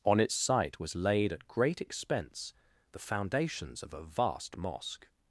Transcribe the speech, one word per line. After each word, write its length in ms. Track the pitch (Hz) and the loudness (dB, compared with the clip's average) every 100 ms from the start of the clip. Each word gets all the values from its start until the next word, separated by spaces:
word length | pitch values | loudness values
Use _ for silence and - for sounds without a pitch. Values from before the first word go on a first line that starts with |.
On 160 | 104 104 | 6 6
its 140 | 110 | 6
site 460 | - - 127 78 - | 2 2 2 2 -2
was 160 | 82 | -6
laid 360 | 110 95 104 104 | 0 2 4 2
at 160 | 80 - | -2 -4
great 340 | - 135 175 | 0 2 0
expense 720 | - - - 131 76 - - _ _ _ _ | -8 -8 -2 -2 -2 -12 -14 _ _ _ _
the 80 | - | -16
foundations 840 | - 104 98 135 160 - 76 60 | -4 -2 0 0 -2 -4 -10 -10
of 100 | 73 | -12
a 100 | 73 | -12
vast 540 | 80 78 120 67 - - | -6 0 0 0 -10 -6
mosque. 500 | 90 64 - - - _ _ | -6 -6 -10 -12 -16 _ _